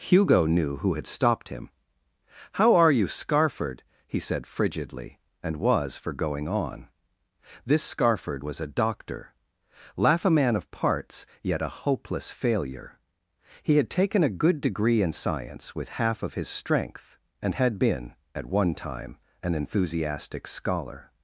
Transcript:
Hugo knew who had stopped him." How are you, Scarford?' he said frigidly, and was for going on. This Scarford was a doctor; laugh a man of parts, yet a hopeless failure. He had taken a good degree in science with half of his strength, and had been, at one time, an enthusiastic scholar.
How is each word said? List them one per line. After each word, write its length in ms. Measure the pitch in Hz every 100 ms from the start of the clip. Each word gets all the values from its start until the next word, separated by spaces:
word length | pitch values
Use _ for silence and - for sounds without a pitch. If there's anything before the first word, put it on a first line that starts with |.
Hugo 460 | - 180 175 104 80
knew 300 | 85 73 71
who 180 | 101
had 100 | 76
stopped 440 | - - 120 117 -
him." 200 | 62 - _ _ _ _ _ _ - -
How 200 | - 226
are 180 | 185 165
you, 160 | 131 92
Scarford?' 760 | - - 151 156 - 71 64 _ _ _
he 120 | 90
said 280 | - 76 65
frigidly, 720 | - 104 82 69 64 58 - _ _
and 140 | 85 76
was 380 | 107 104 71
for 160 | - -
going 360 | 69 80 73 76
on. 400 | 104 76 53 - _ _ _ _ _ - -
This 180 | 120 151
Scarford 600 | - - 123 110 - 69
was 200 | 71 76
a 40 |
doctor; 680 | 76 73 113 - - 57 - _ _ _ _ - - -
laugh 260 | 120 165
a 60 | 190
man 260 | 156 131
of 160 | 107 -
parts, 540 | - 151 76 - - - _
yet 180 | 92 82
a 60 | 76
hopeless 640 | - 143 131 - 82 -
failure. 680 | - 123 107 69 64 50 _ _ _ _ _ _ -
He 140 | -
had 140 | 147 120
taken 340 | - 156 196
a 60 | 143
good 320 | 92 160 156
degree 400 | 123 98 113 117
in 100 | 90
science 640 | - - 73 60 71 -
with 140 | 80 67
half 340 | - 113 113
of 120 | -
his 120 | - -
strength, 720 | - - 147 65 - - _ _ _
and 140 | 101
had 220 | 92 127 98
been, 380 | 123 69 60 - _
at 120 | 76
one 300 | 64 95 92
time, 420 | 76 78 62 60 65 _ _
an 100 | 90
enthusiastic 920 | 80 76 104 87 82 76 73 - 71 -
scholar. 640 | - - 90 65 67 - _